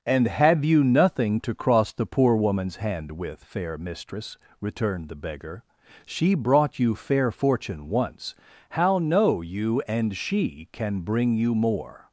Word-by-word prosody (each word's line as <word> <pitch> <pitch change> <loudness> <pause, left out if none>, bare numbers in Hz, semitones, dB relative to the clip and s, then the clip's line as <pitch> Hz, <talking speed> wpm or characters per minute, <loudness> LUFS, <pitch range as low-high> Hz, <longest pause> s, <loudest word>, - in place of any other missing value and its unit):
"And 130 -3 +3
have 150 +4 +4
you 155 -2 +5
nothing 125 - +3
to 115 - -4
cross 110 -2 +2
the 115 - -3
poor 125 -4 +4
woman's 100 -4 -1
hand 90 -8 -5
with, 85 +3 -9
fair 85 -4 -7
mistress?" 85 +5 -10 0.2
returned 105 - -4
the 80 - -12
beggar. 75 - -10 0.4
"She 185 +5 +1
brought 145 0 +3
you 115 -3 +2
fair 130 0 0
fortune 100 - -2
once; - - -3 0.4
how 185 +3 +2
know 175 - +3
you 105 +9 -2
and 110 -3 -2
she 85 - -3
can 105 -4 -4
bring 115 +5 0
you 115 +1 +1
more?" 110 -2 -2
115 Hz, 155 wpm, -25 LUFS, 95-135 Hz, 0.4 s, you